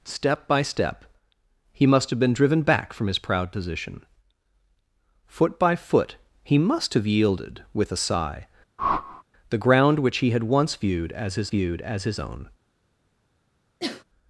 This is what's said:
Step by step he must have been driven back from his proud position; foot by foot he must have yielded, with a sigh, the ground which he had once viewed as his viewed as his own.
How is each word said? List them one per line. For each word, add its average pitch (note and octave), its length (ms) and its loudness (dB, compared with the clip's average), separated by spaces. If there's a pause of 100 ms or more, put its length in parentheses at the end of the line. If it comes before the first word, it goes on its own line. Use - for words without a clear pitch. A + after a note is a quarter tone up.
Step - 440 -4
by C#3 160 2
step - 420 -4 (640)
he - 140 2
must C3+ 240 4
have B2 100 -2
been B2 140 4
driven C#3+ 300 2
back - 300 0
from - 140 -4
his F#2+ 120 -2
proud F2+ 340 -2
position; F2 540 -10 (1200)
foot - 320 -2
by E3+ 180 2
foot - 400 0 (260)
he C#3+ 140 2
must A3 380 2
have G#2+ 120 0
yielded, G#2 680 0
with G#2 180 -2
a F2+ 60 -6
sigh, E2 500 -6 (1000)
the A#2 80 -2
ground C3 400 4
which B2+ 200 -2
he B2+ 120 0
had A2+ 140 0
once C#3 320 0
viewed F2 360 -2
as G2 220 -8
his G#2 160 -4
viewed F2+ 360 -2
as G#2 220 -8
his G#2+ 160 -6
own. B1+ 320 -12 (1800)